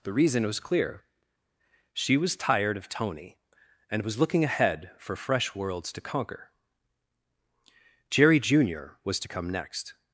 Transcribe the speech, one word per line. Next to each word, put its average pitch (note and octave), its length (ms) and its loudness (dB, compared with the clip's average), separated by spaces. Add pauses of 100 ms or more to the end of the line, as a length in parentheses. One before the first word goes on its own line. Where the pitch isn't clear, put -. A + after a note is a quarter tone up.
The G2 100 -6
reason B2 340 4
was G#2+ 120 -4
clear; - 440 -2 (880)
she - 240 0
was E3+ 180 -2
tired G#2 420 0
of F#2+ 120 -12
Tony F2+ 480 -6 (540)
and G#2+ 100 -2
was G#2+ 160 -6
looking D#3+ 260 2
ahead F#2+ 540 0
for - 180 -8
fresh - 380 -2
worlds F#2+ 400 -6
to - 80 -10
conquer. - 480 -8 (1600)
Jerry D3+ 300 6
Junior G2+ 640 2
was G2 160 -2
to - 80 -10
come F2 240 -4
next. - 420 -8 (200)